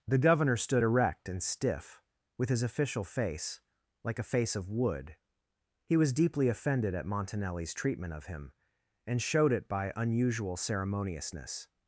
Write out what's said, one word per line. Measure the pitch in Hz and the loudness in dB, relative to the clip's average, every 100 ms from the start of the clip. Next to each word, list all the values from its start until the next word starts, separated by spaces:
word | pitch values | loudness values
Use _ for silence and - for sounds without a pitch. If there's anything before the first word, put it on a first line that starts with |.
| - | 2
The | 131 | 4
Governor | 160 156 147 117 | 6 6 4 2
stood | - 127 | 2 4
erect | 113 123 107 76 - | 4 4 2 0 -8
and | 92 | -6
stiff, | - - 131 71 - - _ _ _ - | -6 -2 -2 -2 -8 -20 _ _ _ -6
with | 123 | 0
his | 120 | 0
official | 120 - 139 120 | 0 -2 -2 -2
face, | 95 - 104 78 - - _ _ _ _ | -4 -2 -2 -4 -8 -12 _ _ _ _
like | 117 113 | -6 -6
a | |
face | 110 127 113 | -2 0 0
of | 107 92 | -2 -4
wood. | 110 123 71 73 - _ _ _ _ _ _ | 0 0 -2 -8 -18 _ _ _ _ _ _
He | _ 165 | _ 2
was | 151 | 4
deeply | 131 170 147 127 | 4 2 4 0
offended | 110 147 135 104 | 2 0 0 0
at | 90 | -2
Montanelli's | 76 101 95 107 98 87 85 | -2 -4 -2 -4 -4 -4 -6
treatment | - 139 120 87 | -4 -4 -2 -6
of | 78 | -8
him, | - 80 69 _ _ _ _ _ - | -10 -12 -12 _ _ _ _ _ -4
and | 120 | -2
showed | - 156 151 | 0 2 4
it | 113 - | 2 -2
by | 98 98 | -4 -4
unusual | - 117 117 123 113 98 90 | -2 0 2 2 0 -4 -4
ceremoniousness. | - 101 98 101 98 80 - 82 64 - - _ | -2 -2 0 -2 -4 -6 -8 -10 -10 -12 -14 _